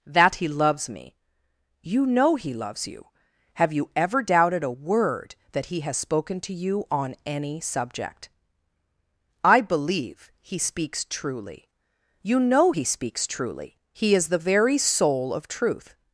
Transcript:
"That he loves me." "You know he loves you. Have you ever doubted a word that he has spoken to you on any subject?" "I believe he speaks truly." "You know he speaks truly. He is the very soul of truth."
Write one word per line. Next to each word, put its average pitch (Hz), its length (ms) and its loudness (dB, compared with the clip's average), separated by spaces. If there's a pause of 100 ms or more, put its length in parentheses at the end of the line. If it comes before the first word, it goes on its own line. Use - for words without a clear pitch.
"That 170 300 4
he 175 120 -4
loves 147 420 0
me." 69 260 -14 (680)
"You 240 240 0
know 262 300 4
he 165 180 -8
loves 110 340 -8
you. - 200 -16 (480)
Have 165 160 2
you 147 240 -4
ever 190 280 0
doubted 175 400 4
a 131 80 -4
word 147 680 -2 (160)
that - 140 -4
he 175 160 -6
has 143 160 -6
spoken 160 440 -2
to 196 120 -10
you 190 360 -4
on 139 260 -4 (100)
any 147 340 -6
subject?" - 720 -6 (1120)
"I 214 180 8
believe 156 760 -4
he - 180 -10
speaks - 460 -6
truly." 110 680 -10 (520)
"You 247 180 2
know 269 320 6
he 165 140 0
speaks - 440 -4
truly. 73 500 -8 (160)
He 214 200 2
is 170 160 2
the 175 80 2
very 202 420 2
soul 131 560 0
of - 140 -6
truth." - 480 -4 (200)